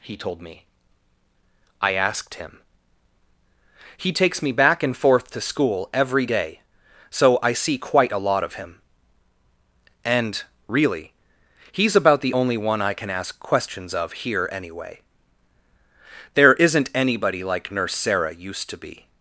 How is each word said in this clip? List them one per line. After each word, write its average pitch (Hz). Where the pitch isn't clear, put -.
He 104
told 87
me. 82
I 98
asked 95
him. -
He -
takes 175
me 143
back 139
and 131
forth 127
to 117
school 107
every 131
day, 104
so 127
I 120
see 135
quite 131
a 104
lot 98
of 82
him. 87
And, 117
really, 107
he's 208
about 147
the 131
only 127
one 107
I 101
can 101
ask 92
questions 95
of 85
here, 98
anyway. 85
There 143
isn't 156
anybody 107
like 92
Nurse 98
Sarah 87
used 92
to -
be. 78